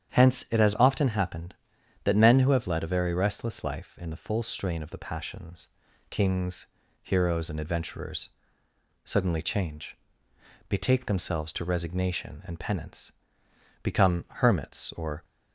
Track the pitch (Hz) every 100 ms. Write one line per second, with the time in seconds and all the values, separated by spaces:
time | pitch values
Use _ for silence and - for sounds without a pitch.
0 | _ - 127 - - 110 107 98 127 -
1 | 135 104 90 82 85 - _ _ _ _
2 | - 101 113 131 131 131 - 82 82 90
3 | 87 87 101 - 117 - 73 71 - -
4 | 85 80 - 110 117 - 95 82 78 -
5 | - 80 - - 85 85 - _ _ _
6 | _ - 98 92 90 - - _ _ _
7 | - 92 87 85 80 78 78 85 82 -
8 | 82 82 - _ _ _ _ _ _ _
9 | - 104 90 82 - 107 87 76 - -
10 | _ _ _ _ - - _ 101 - 127
11 | - 95 - 82 76 - 85 87 85 90
12 | 92 90 - 73 - 87 - 92 73 -
13 | - _ _ _ _ _ _ _ - -
14 | 95 87 - - 123 90 - - - -
15 | 80 76 _ _ _